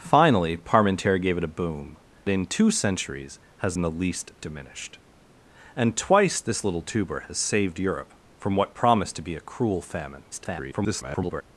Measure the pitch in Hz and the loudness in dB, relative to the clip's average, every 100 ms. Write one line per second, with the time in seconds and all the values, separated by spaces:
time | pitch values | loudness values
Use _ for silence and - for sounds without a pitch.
0 | - 147 165 107 82 82 - 113 104 92 | 6 6 8 6 2 -4 4 4 6 2
1 | 104 92 92 87 82 80 87 76 71 71 | 2 2 2 0 -2 -4 -6 -6 -12 -16
2 | - - - 95 90 - 220 - 104 92 | -20 -8 -2 -2 -2 2 2 4 -2 -2
3 | - 67 69 - _ - 98 87 87 80 | -6 -10 -14 -18 _ -6 -4 -2 -2 0
4 | 92 85 - - 85 76 64 - - - | -2 -2 -10 -14 -14 -14 -16 -16 -16 -18
5 | _ _ _ _ _ - - - 117 113 | _ _ _ _ _ -20 -14 0 0 0
6 | - 190 190 - - 110 104 85 82 113 | 4 4 4 0 -4 -2 -2 -4 -4 -2
7 | 85 69 - - - 107 98 82 92 76 | -2 -6 -8 -6 -2 0 0 0 -2 -2
8 | 67 - _ _ 104 98 98 - 120 113 | -8 -20 _ _ -2 0 0 2 4 4
9 | 90 - 85 80 - - 117 92 - 87 | 2 -8 -8 -10 -12 -2 0 0 -4 -8
10 | 71 69 - - - 82 67 - 104 110 | -8 -14 -16 -12 -10 -8 -6 -2 -2 -2
11 | - - 90 80 - | -6 -4 -4 -6 -10